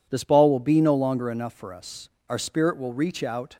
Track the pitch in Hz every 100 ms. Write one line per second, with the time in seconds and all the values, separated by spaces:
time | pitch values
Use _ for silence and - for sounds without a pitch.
0 | _ 127 - 147 147 131 120 156 156 139
1 | 131 131 123 117 120 - 101 90 - -
2 | - _ _ 120 - 160 160 - 127 120
3 | 165 160 127 120 135